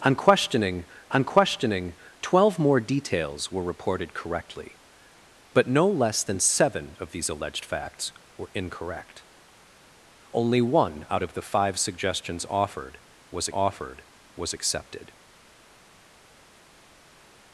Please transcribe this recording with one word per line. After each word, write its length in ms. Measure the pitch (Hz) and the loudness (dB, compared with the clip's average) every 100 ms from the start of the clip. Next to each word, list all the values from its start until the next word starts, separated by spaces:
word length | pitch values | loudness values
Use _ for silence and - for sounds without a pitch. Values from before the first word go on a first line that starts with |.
On 120 | 135 | 4
questioning 680 | 135 - 190 - 123 98 90 85 - - | 6 6 6 4 2 0 -2 -8 -18 -2
on 120 | 135 | 0
questioning 720 | 123 196 190 - 120 98 90 - - - | 4 4 4 0 0 0 -4 -10 -20 -12
twelve 380 | - 180 208 175 | 2 6 6 4
more 200 | 143 135 | 4 4
details 720 | 110 135 - 90 76 73 - | 2 -2 0 -2 -2 -6 -6
were 140 | 92 | -4
reported 500 | 90 85 - 92 85 | -4 -4 -2 -2 -4
correctly, 640 | - 85 82 - - 78 - - - - - - - - | -8 -6 -6 -6 -16 -16 -20 -20 -20 -20 -20 -20 -20 2
but 140 | 135 120 | 2 4
no 220 | 139 190 | 4 4
less 340 | 180 117 - | 4 2 0
than 160 | - 95 | -2 0
seven 580 | - - 156 85 71 80 | 0 4 2 2 -10 -12
of 120 | 85 | -10
these 180 | 87 78 | -6 -6
alleged 340 | 76 76 - | -6 -6 -8
facts 480 | - 80 73 - - - - - | -6 -6 -6 -10 -10 -10 -20 -14
were 140 | 92 | -8
incorrect. 720 | 104 90 - 85 87 - - - - - - - - - - - - - | -6 -8 -8 -8 -10 -12 -20 -20 -20 -20 -20 -20 -20 -20 -20 -20 -20 -6
Only 260 | 117 117 123 | -2 2 2
one 460 | 120 156 101 76 87 | 4 2 2 -4 -4
out 140 | 98 | -4
of 100 | 90 | -2
the 100 | - | -8
five 360 | - 104 98 92 | -2 0 0 -2
suggestions 680 | - 87 98 90 - 85 | -6 -2 -4 -4 -6 -8
offered 540 | - 101 98 - 65 - - - - | -4 -2 -2 -4 -14 -16 -20 -20 -12
was 180 | 87 - | -8 -4
offered 560 | 98 98 - 67 65 - - - - | 0 -2 -2 -14 -14 -20 -20 -20 -8
was 180 | 85 | -8
accepted. 600 | 82 - 76 - - - - - - - - - - - - - - - - - - - - - - - - - - - | -4 -4 -4 -8 -16 -16 -20 -20 -20 -20 -20 -20 -20 -20 -20 -20 -20 -20 -20 -20 -20 -20 -20 -20 -20 -20 -20 -20 -20 -20